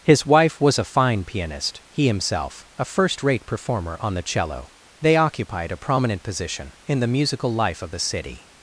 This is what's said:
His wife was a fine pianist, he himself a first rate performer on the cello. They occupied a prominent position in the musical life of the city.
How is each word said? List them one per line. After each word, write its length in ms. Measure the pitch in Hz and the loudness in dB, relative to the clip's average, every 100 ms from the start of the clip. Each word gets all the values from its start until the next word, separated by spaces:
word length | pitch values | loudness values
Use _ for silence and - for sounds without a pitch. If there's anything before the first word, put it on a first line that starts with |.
His 220 | - 147 | 6 6
wife 340 | 135 151 165 - | 8 6 6 4
was 200 | 143 127 | 2 2
a 40 | |
fine 420 | 107 - 127 107 | 0 2 2 2
pianist, 560 | 87 101 82 71 - - - | -2 -6 -6 -6 -8 -8 -10
he 200 | - 135 | 0 0
himself 580 | 101 - 90 67 - - | 2 -2 -4 -4 -10 -16
a 100 | - | -8
first 380 | 131 - 190 - | -4 0 0 2
rate 220 | 139 127 | 0 0
performer 540 | - 113 - 113 85 82 | -4 -6 -4 -4 -4 -6
on 140 | 107 | -4
the 80 | 90 | -4
cello. 480 | - - 80 67 - - - - | -2 -2 -2 -6 -12 -20 -20 -2
They 160 | 156 | 2
occupied 560 | 160 156 - 104 92 82 | 4 2 -2 -6 -6 -6
a 60 | 90 | -6
prominent 460 | - 131 127 98 | -2 0 2 -2
position 480 | - 92 85 - 71 - - | -6 -6 -6 -8 -12 -14 -2
in 140 | 139 | 0
the 120 | 120 | 2
musical 400 | 131 147 131 131 | 2 0 0 -2
life 300 | 113 104 85 | 0 0 -2
of 80 | 87 | -8
the 100 | 87 | -6
city. 540 | - 90 76 62 - - | -4 -4 -6 -14 -18 -20